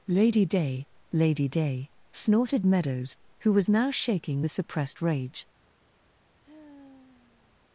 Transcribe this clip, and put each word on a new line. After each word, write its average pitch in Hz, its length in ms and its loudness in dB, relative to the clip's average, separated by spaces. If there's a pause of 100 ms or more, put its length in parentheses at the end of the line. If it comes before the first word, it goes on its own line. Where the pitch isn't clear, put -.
"Lady 208 380 4
day! 143 420 -2 (260)
Lady 156 340 2
day!" 139 420 -4 (220)
snorted 226 540 0
Meadows, 139 500 0 (260)
who 214 120 2
was 196 160 2
now 226 220 2
shaking 165 500 -2
with 156 140 -2
suppressed - 500 -4
rage. 143 480 -4 (2250)